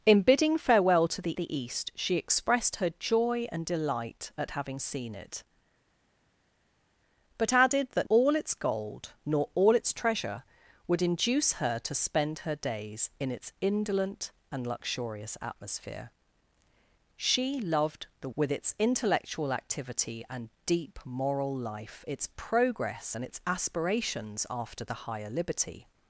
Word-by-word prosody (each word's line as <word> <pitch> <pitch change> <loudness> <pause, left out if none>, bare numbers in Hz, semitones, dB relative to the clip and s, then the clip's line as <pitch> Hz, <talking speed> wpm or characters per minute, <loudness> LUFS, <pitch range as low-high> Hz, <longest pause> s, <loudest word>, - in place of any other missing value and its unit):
In 210 -2 +9
bidding 310 - +6
farewell 185 - +6
to - - -3
the 165 -2 -3
the 175 -2 -4
East, 130 -3 -3
she 180 - 0
expressed 240 +7 +3
her 180 -4 0
joy 235 +1 +2
and 165 0 -5
delight 145 -9 -3
at 150 - -4
having 135 -2 -5
seen 125 -6 -5
it, 100 - -10 1.9
but 225 +2 +2
added 260 +2 +6
that - - 0
all 255 +8 +6
its 310 - 0
gold, 105 -1 -4 0.2
nor 150 -1 +1
all 210 +6 +7
its - - +2
treasure, 230 -2 -1 0.4
would 175 0 +2
induce 240 - +3
her 115 -1 -1
to 145 - -5
spend 155 +2 0
her 155 -2 -3
days 110 -5 -4
in 135 -2 -2
its 125 - -8
indolent 200 -1 -1 0.2
and 130 -4 -5
luxurious 115 -3 -5
atmosphere. - - -8 1.1
She 265 +2 +2
loved 155 -6 0 0.2
the 135 - -7
With 150 -1 0
its 145 - -1
intellectual 210 - +1
activity 120 -3 -3
and 125 -3 -9 0.2
deep 170 -3 -1
moral 135 +1 -2
life, 110 -3 -8
its 140 - -3
progress 235 - 0
and 115 +2 -6
its 125 - -9
aspirations 170 - -1
after 120 -3 -7
the - - -8
higher 105 -2 -7
liberty. 170 +10 -3
155 Hz, 140 wpm, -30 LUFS, -, 1.9 s, In